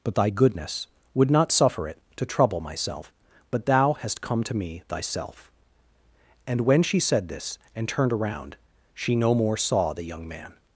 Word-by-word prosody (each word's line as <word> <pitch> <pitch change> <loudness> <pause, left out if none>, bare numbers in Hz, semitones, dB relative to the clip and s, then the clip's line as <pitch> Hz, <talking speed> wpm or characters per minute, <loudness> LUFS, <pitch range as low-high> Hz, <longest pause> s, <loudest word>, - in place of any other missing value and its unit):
But - - -4
thy 100 - +3
goodness 110 +3 +1 0.3
would 135 +1 +4
not 155 +2 +5
suffer - - +4
it - - -13
to - - -4
trouble - - +2
myself, - - -7 0.4
but 120 -2 -3
thou 135 +2 +5
hast 110 -8 -6
come 115 -1 -2
to 130 - -5
me 85 -5 -6
thyself." - - -7 1.0
And 125 -1 -1
when 135 +7 +5
she 180 +2 +1
said 105 - +2
this 75 - -8 0.2
and 115 0 -5
turned 130 0 +1
around, 105 - -5 0.4
she 120 - -1
no 115 0 +3
more 110 -2 +1
saw - - +1
the 85 - -9
young 85 -1 -11
man. 80 -1 -13
115 Hz, 180 wpm, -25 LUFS, 100-130 Hz, 1.0 s, not